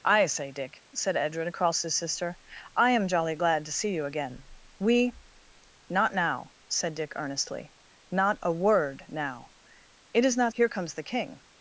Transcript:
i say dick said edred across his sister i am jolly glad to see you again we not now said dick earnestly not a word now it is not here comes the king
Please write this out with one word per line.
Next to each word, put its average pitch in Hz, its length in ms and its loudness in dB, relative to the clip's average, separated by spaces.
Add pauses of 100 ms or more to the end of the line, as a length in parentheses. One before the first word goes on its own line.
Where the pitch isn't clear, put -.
i 202 220 6
say 139 260 -6
dick 135 300 -8 (100)
said - 240 -2
edred 156 320 0
across 170 360 0
his 165 120 -4
sister 170 440 -4 (360)
i 240 140 4
am 226 180 2
jolly 165 280 0
glad 156 300 2
to 151 60 -10
see 208 220 -4
you 151 140 -2
again 139 360 -6 (360)
we 240 340 4 (760)
not 190 220 2
now 165 420 -2 (140)
said 165 280 -4
dick 151 200 -6
earnestly - 600 -6 (340)
not 196 320 2
a 175 100 0
word 165 560 2
now 139 440 -8 (600)
it 240 140 4
is 254 100 4
not 240 200 2
here 233 180 2
comes 180 260 -6
the 156 80 -8
king - 380 -6 (200)